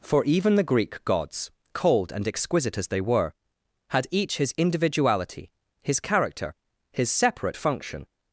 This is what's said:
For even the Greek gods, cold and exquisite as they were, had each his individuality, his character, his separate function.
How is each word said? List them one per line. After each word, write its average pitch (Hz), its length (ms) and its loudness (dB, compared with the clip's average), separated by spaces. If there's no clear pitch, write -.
For 143 240 2
even 185 300 4
the 202 80 4
Greek 123 420 0
gods, - 460 -2
cold 117 380 2
and 104 160 -4
exquisite 127 500 -2
as 95 100 -4
they 98 140 -2
were, 98 320 0
had 170 220 0
each 196 260 -2
his 139 200 -2
individuality, 151 920 0
his - 180 -2
character, 160 540 -2
his 127 200 -2
separate 101 460 0
function. - 520 -4